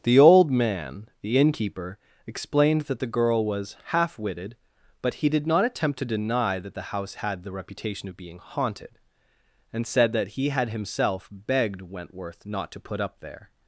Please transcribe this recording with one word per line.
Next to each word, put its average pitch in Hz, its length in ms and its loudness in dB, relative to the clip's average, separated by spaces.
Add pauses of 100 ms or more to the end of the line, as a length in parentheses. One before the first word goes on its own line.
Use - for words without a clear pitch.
The 123 140 6
old 165 320 10
man, 101 580 -2 (140)
the 110 160 0
innkeeper, 104 600 0 (260)
explained 151 560 0
that 135 180 -6
the 127 80 -4
girl 117 380 2
was 101 300 -4 (100)
half 170 320 0
witted, 98 380 -6 (460)
but 123 140 -2
he 147 140 0
did 151 160 0
not 165 200 2
attempt 151 340 -4
to 131 60 -4
deny 107 540 -2
that 92 140 -12
the 98 80 -10 (120)
house 98 220 -6
had 98 280 -6
the 98 80 -10
reputation 98 580 -8
of 90 100 -12
being 87 220 -14
haunted, - 600 -6 (760)
and 117 140 -4
said 117 260 2
that 107 160 -2
he 135 200 -4
had 135 200 -2
himself 107 600 -4
begged 104 500 -2
Wentworth 90 640 -12
not 101 260 -6
to - 80 -14
put 104 220 -6
up - 200 -6
there. - 300 -14 (160)